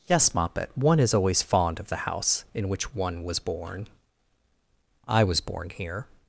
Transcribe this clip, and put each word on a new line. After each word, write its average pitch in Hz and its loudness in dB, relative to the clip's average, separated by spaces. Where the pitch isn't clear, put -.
"Yes, 170 4
Moppet: - -2
one 151 4
is 120 4
always 95 2
fond 85 0
of 95 -12
the - -4
house - -4
in 98 -4
which - -4
one 87 -4
was 85 -4
born. 90 -8
I 113 4
was 90 0
born 87 -8
here." 90 -8